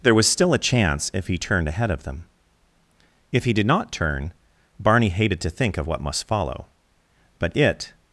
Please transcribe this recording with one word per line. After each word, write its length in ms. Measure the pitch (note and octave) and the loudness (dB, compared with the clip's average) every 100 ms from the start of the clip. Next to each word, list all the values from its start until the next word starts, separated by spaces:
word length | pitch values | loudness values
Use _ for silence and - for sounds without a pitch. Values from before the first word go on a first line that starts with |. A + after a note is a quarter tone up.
There 120 | B2 | 6
was 120 | A2 G#2+ | 4 4
still 260 | - F3+ | 2 2
a 60 | C3+ | 2
chance 520 | - B2 F#2 D2 - | 2 2 2 0 -4
if 140 | F#2+ - | -6 -4
he 100 | F2+ | -6
turned 300 | - F#2+ D#2 | -2 0 0
ahead 240 | F2+ A#2 | -2 -2
of 120 | D2 | -4
them. 220 | - C#2 E2+ _ _ _ _ _ _ _ _ _ _ | -6 -14 -16 _ _ _ _ _ _ _ _ _ _
If 140 | B2 | -2
he 80 | B2+ | 0
did 140 | G#2+ G#2 | 0 2
not 240 | F3+ - | 0 -2
turn, 420 | - D#2+ C#2 D#2 - _ _ _ - | -4 -4 -4 -8 -12 _ _ _ -2
Barney 300 | G#2 A#2 A2 | 2 4 2
hated 300 | F2 A2 F2 | 0 0 0
to 80 | F2 | -4
think 260 | - A#2+ F2 | -4 -4 -4
of 120 | D2+ | -6
what 140 | D#2 | -6
must 260 | C#2+ - - | -6 -8 -4
follow. 400 | G#2+ D2 - - _ _ _ _ _ _ _ | -4 -4 -8 -14 _ _ _ _ _ _ _
But 160 | E2+ A2+ | -4 2
it 360 | C3 D#2 - _ _ | 2 0 -10 _ _